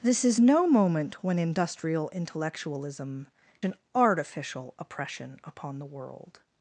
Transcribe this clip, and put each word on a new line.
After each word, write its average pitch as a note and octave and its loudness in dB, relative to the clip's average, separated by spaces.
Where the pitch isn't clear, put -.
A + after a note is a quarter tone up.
This A#3+ 2
is A#3 4
no D4 8
moment F3 4
when F3+ 0
industrial E3 -2
intellectualism C#3+ -8
an F#3+ -2
artificial D3 0
oppression C#3 -10
upon C#3 -12
the C#3+ -12
world. C#3 -16